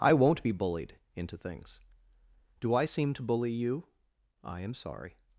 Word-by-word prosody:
I - - +9
won't 150 +2 +7
be 115 -3 +1
bullied 90 -3 -3 0.2
into 85 -1 -7
things." - - -11 0.8
"Do 120 0 +3
I 125 - +5
seem 150 -2 +1
to 135 - -8
bully 120 0 +1
you? 120 +7 -1 0.6
I 85 +1 -9
am 110 +6 -6
sorry." 135 - -10
120 Hz, 165 wpm, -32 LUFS, 100-140 Hz, 0.8 s, I